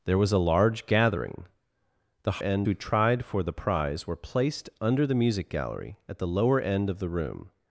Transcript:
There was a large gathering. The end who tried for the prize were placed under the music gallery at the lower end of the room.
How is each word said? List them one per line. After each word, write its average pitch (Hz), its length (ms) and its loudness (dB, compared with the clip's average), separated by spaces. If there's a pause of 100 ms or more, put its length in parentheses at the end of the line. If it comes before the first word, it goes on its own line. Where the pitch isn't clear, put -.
There 92 120 4
was 101 140 4
a 101 80 4
large 92 480 4
gathering. 104 580 0 (760)
The - 160 -2
end 98 300 0
who 98 100 0
tried 113 540 0
for 98 160 -2
the 82 100 -4
prize 76 540 -4
were 85 100 -6
placed - 540 -4 (100)
under 131 260 0
the 135 80 0
music 117 360 0
gallery 57 480 -6 (100)
at - 80 -10
the 92 100 -4
lower 113 320 2
end 98 300 0
of 92 100 -4
the 92 120 -4
room. 80 400 -6 (200)